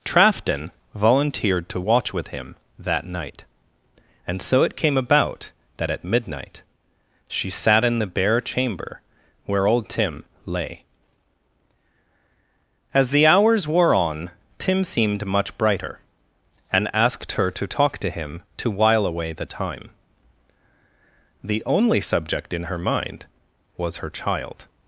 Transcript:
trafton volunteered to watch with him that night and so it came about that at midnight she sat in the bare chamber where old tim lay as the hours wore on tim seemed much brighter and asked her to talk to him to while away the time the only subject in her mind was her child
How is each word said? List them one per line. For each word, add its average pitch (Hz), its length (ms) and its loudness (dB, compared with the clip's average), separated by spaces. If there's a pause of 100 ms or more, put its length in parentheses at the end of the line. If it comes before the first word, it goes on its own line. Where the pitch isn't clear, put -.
trafton 120 640 2 (240)
volunteered 107 720 2
to 92 120 -4
watch 113 340 0
with 87 160 -4
him 69 260 -10 (220)
that 87 280 -4
night 87 400 -8 (800)
and 95 140 -4
so 131 220 4
it - 140 -2
came 143 200 0
about 127 540 0 (260)
that 78 140 -2
at - 140 -6
midnight 92 580 -4 (640)
she - 220 -6
sat 110 360 4
in 120 140 0
the 107 80 -2
bare 101 340 0
chamber - 600 -4 (440)
where 98 220 2
old 113 200 2
tim 80 360 -2 (220)
lay 87 400 -6 (2000)
as 135 160 4
the 147 180 6
hours 202 400 4
wore 160 260 4
on 82 380 0 (260)
tim 190 260 0
seemed 104 420 0
much 98 320 0
brighter 104 420 0 (720)
and - 220 0
asked 113 400 0
her 92 180 0
to - 160 -6
talk 143 320 0
to 98 100 -2
him 80 320 -8 (160)
to - 120 -4
while 107 360 4
away 82 280 -4
the 80 120 -8
time 82 460 -8 (1500)
the 107 220 -2
only 165 360 2
subject 80 520 -2
in 85 120 -4
her 87 140 -6
mind 101 480 -4 (500)
was 85 200 -2
her 80 120 -8
child - 580 -6 (220)